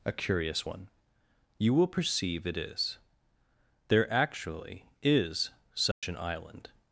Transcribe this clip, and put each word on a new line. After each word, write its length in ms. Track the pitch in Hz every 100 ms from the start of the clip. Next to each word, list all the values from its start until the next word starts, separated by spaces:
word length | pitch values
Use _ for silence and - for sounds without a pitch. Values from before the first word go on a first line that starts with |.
A 80 | -
curious 560 | - - 90 80 78
one, 260 | 80 90 95 _ _ _ _ _ _ _
you 160 | 110
will 140 | 135 180
perceive 580 | 180 160 - 92 85 87
it 100 | 82
is. 440 | 78 - - - _ _ _ _ _ _ _ _ _
There 240 | 107 110
actually 720 | 117 147 - - 80 - 92 - _
is 480 | 143 147 85 82 - _ _
such 340 | - - - -
an 80 | 87
island. 540 | 85 82 82 - - _ _